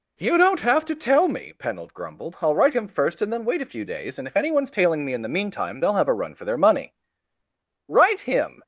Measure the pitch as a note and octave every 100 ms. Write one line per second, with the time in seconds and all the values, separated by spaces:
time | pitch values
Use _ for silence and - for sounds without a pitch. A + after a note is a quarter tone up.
0 | _ _ G3+ E4+ F#4 G4 A#3+ C#4+ D#4 D#4
1 | A#3 C#4 F4+ F#3+ C#2+ - B2 F#2 E2+ -
2 | E2 D#2+ C#3 - D#3+ D3+ B3+ B3 G#3 -
3 | D3 E3+ G#3+ A#3 A3+ E4+ C4+ A2+ G2 D#2+
4 | F2+ C#3+ C3 G3 D4 D4+ C#4 - F3+ D#3
5 | C#3+ B2 A2 E3+ G3+ B2 F2+ A#2 F3 G3+
6 | C#3+ A2 E2 D#2 F#2 A#2+ G3 D#3 D#2 _
7 | _ _ _ _ _ _ _ _ - F3+
8 | F#4+ G4+ - F3 E2 A#1+